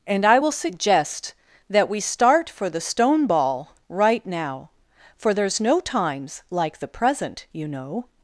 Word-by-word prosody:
And 200 0 0
I 230 +4 +8
will 305 +3 +2
suggest 330 +4 0 0.4
that 205 -1 +4
we 210 +1 -4
start 260 - +3
for 195 -3 -5
the 165 -1 -5
stone 275 - +2
ball 135 - -1
right 215 +4 +2
now, 160 -5 -7 0.4
for 215 -2 0
there's 200 -1 0
no 270 +10 +3
times 150 - -4
like 170 -3 -3
the - - -8
present, 260 +4 -2
you 155 -1 -9
know." 150 - -9
205 Hz, 160 wpm, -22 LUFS, 160-245 Hz, 0.4 s, I